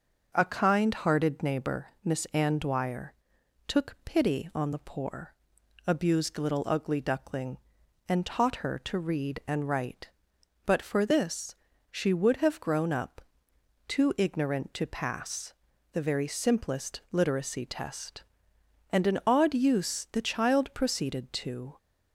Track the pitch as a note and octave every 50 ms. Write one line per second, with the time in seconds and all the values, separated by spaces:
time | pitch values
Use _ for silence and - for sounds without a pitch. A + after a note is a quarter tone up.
0 | _ _ _ _ _ _ - F3 F3+ - - - G#3 F#3+ G3 G3+ G#3+ A3 G#3+ -
1 | - E3+ D3+ D3+ D#3+ D#3 C#3 - - C#3+ C#3 C3 C3 C#3 C3+ C3 C3+ - _ _
2 | _ E3 D#3+ - - - - D#3 D3+ D3+ D3+ D3 D3+ C#3+ C3 C3 B2+ B2+ B2 B2+
3 | C#3+ D3 _ _ _ _ _ _ _ _ _ _ _ - - C#4+ C#4 - - _
4 | _ - - E4 C4+ F#3+ C#3 - - E3 _ D#3 D3+ D3 C#3+ D3 _ - - D3
5 | C3+ - - C3+ D#3+ - _ _ _ _ _ _ _ _ _ - _ - E3+ D3+
6 | - E3+ E3 D#3+ D#3+ - - - D3 D3+ C#3+ C#3+ - - D#3+ D3+ D3+ - D3+ C#3+
7 | C#3 C#3 C3+ C3+ _ - - C3+ C3 B2+ C3 - _ _ _ _ _ _ _ _
8 | _ - F3+ F3+ F3+ - - - A#3+ B3+ - - - C3+ C3 C3 _ - - F#3
9 | E3 D#3+ E3 D3 C#3 C#3 C#3 - _ - D3 D3+ D3 C#3+ C#3+ C3+ B2+ B2 - _
10 | - - _ _ _ _ _ _ _ _ _ _ _ - F#3+ - - - - G3+
11 | G#3 G#3+ D4+ D#4 F#3+ E3 - - - - - _ _ _ _ _ _ _ - -
12 | - G3 F#3 E3+ F3+ A3+ B3+ - D#4 D#4 D4+ - - E3+ D#3 D#3 D#3+ E3+ D#3 B2
13 | - - _ - - _ _ _ _ _ _ _ _ _ _ _ _ - - -
14 | C#4 C#4+ - - G3 F3 - D#3 D3 C#3 C#3 C3+ C3+ - _ - D#3+ - - -
15 | - B2 - - - - - - - - _ _ _ _ _ _ _ _ _ E3+
16 | C#3+ D#3 C#3+ C#3+ C#3+ D3 - - - A#3+ A#3+ A3 - - C3 C#3 - - - -
17 | _ _ - F3 F3 D3+ C3+ C3+ C3+ - - C3 B2 - - - - - - -
18 | - - _ - - _ _ _ _ _ _ _ _ _ _ _ _ _ - F#3+
19 | F3+ G3 F#3+ - - A3 B3 C#4+ D#4 D#4 C#4+ B3 B3+ C#4 C4 G3 F3 - - -
20 | - _ - A3+ A3+ - - - A3+ B3 C4 C#4 C4+ - - - C4 - - -
21 | D3 C3+ - C3 B2 - - - - C3+ B2 B2 B2 C3+ - _ _ _ _ _
22 | _ _